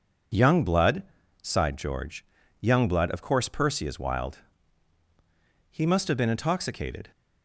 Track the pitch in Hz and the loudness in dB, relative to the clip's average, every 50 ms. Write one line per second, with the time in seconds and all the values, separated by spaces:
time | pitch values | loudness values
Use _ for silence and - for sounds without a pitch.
0 | _ _ _ _ _ _ - 95 123 135 175 175 113 87 85 85 82 101 143 196 | _ _ _ _ _ _ 2 4 6 6 6 4 2 2 4 4 4 4 2 0
1 | - - _ _ _ _ _ _ - - - - 85 73 69 - - 73 67 64 | -8 -12 _ _ _ _ _ _ -12 -2 0 0 0 0 -2 -4 -6 -6 -4 -4
2 | 67 76 - - _ _ _ _ _ _ _ _ - 107 123 123 123 92 90 85 | -6 -10 -12 -16 _ _ _ _ _ _ _ _ 0 2 2 2 2 2 2 2
3 | 85 90 - 87 - - 139 127 - - - - 147 147 143 - 80 71 60 - | 2 0 -2 -8 -2 0 0 0 0 -2 -4 -2 -2 -2 -2 -4 -6 -6 -6 -6
4 | 69 65 64 64 62 65 - - _ _ _ _ _ _ _ _ _ _ _ _ | -4 -4 -4 -4 -6 -8 -10 -14 _ _ _ _ _ _ _ _ _ _ _ _
5 | _ _ _ _ _ _ _ _ _ _ _ _ _ _ _ - 156 165 180 196 | _ _ _ _ _ _ _ _ _ _ _ _ _ _ _ -2 2 2 2 2
6 | - - 147 120 123 117 113 - - 156 180 185 - - 90 - 73 65 64 - | 2 0 0 0 2 0 0 0 -2 -2 -2 -2 -4 -8 -8 -6 -8 -8 -8 -10
7 | - - _ _ _ _ _ _ | -14 -16 _ _ _ _ _ _